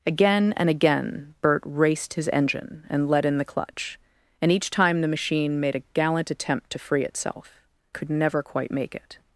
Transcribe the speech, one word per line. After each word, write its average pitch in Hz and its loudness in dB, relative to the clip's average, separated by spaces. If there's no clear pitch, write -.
Again 202 4
and 170 2
again 147 0
Bert 147 4
raced 156 0
his 156 -2
engine - -2
and 143 0
let 147 2
in 143 0
the 143 -2
clutch, - -8
and 165 4
each 190 0
time 170 4
the 160 0
machine 151 -2
made 143 0
a 131 -4
gallant 160 0
attempt - -4
to 127 -8
free 139 -2
itself, - -8
could - -8
never 151 0
quite - -6
make 135 -4
it. - -14